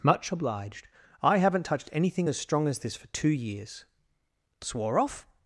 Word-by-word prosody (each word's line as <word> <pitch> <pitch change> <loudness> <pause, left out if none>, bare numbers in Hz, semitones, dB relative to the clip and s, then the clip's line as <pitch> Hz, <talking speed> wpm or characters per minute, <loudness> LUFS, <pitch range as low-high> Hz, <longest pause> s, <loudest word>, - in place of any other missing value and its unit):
Much - - +4
obliged. 110 - -5 0.3
I 205 - +6
haven't 190 -1 +4
touched 150 -3 -3
anything 175 +1 +1
as 145 - 0
strong 150 -1 +1
as 135 -6 -1
this 115 -2 -6
for - - -18
two 150 - +1
years." 110 -7 -5 0.8
"Swore 110 -2 -1
off?" 280 - -1
150 Hz, 165 wpm, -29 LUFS, 110-175 Hz, 0.8 s, I